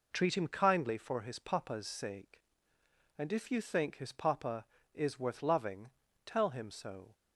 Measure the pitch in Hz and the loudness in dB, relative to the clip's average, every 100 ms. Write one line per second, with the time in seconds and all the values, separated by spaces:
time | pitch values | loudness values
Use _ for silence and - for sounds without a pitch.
0 | _ - 185 196 160 - 196 185 117 110 | _ 2 2 4 -2 4 6 6 2 -2
1 | - 127 107 117 - 110 - 113 98 - | -2 -4 -2 -10 -2 -2 0 -6 -4 -6
2 | 110 98 - - _ _ _ _ _ _ | -6 -6 -12 -20 _ _ _ _ _ _
3 | _ - 151 220 - 240 - 185 147 - | _ -8 -2 -2 0 -2 2 0 0 -4
4 | 131 - 160 147 127 113 - _ _ - | -10 0 2 2 -2 -4 -8 _ _ 0
5 | 147 131 127 113 139 165 107 95 117 _ | 0 2 -4 0 2 2 2 -6 -14 _
6 | _ _ - 226 202 127 107 - 110 98 | _ _ -4 0 0 -2 -8 -10 -10 -12
7 | 98 - _ | -16 -20 _